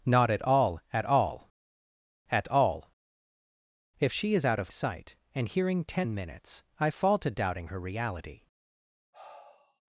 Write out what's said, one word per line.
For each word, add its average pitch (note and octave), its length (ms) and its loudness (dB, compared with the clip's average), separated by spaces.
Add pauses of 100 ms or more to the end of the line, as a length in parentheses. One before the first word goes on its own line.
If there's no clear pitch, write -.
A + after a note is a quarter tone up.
Not B2 260 6
at G#2 100 0
all, B2+ 400 2 (100)
at A2 140 -2
all, A2 420 2 (840)
at A2 160 0
all! A#2+ 440 2 (1080)
If C3+ 120 2
she G#3+ 220 -2
is C#3+ 140 2
out A2+ 140 2
of G2 120 -8
sight - 480 -8 (180)
and B2 140 -2
hearing F#3 380 0
ten A#2+ 280 -2
minutes, - 500 -10 (160)
I D#3 100 2
fall G3 300 2
to D3 100 -2
doubting F2+ 380 -2
her F#2 120 -6
reality. F#2 640 -6 (1600)